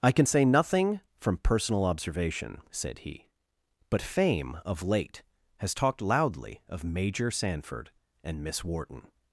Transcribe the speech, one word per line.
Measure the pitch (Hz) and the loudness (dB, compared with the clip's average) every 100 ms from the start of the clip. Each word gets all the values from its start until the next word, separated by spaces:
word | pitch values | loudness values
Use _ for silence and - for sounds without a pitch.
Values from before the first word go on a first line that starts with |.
"I | 127 | 4
can | - | 6
say | 143 147 | 4 6
nothing | 135 139 165 185 196 208 _ _ | 6 6 4 2 2 0 _ _
from | - 92 | -2 2
personal | - 110 - 104 | 2 2 2 2
observation," | 95 80 - 80 85 - 53 - - | 2 0 -4 -2 -2 -4 -10 -12 -12
said | - 65 - | -8 -8 -8
he; | 78 - _ _ _ _ _ _ _ | -12 -14 _ _ _ _ _ _ _
"but | 107 | -4
fame, | - - 190 92 64 80 | -2 0 2 2 -4 -8
of | 90 87 | -6 -4
late, | 90 104 76 - _ _ _ _ | 0 -2 -2 -14 _ _ _ _
has | 98 | -6
talked | - 135 - | 0 -2 0
loudly | 98 131 151 73 55 - - | 0 2 0 -4 -14 -16 -12
of | 87 | -8
Major | 85 85 98 101 120 | -6 -2 -2 0 -2
Sanford | - 101 80 - 60 - _ _ _ | -2 -2 -4 -6 -12 -12 _ _ _
and | 80 78 | -8 -6
Miss | 76 - | -6 -6
Wharton. | 87 82 - 65 - _ _ | -6 -6 -6 -14 -18 _ _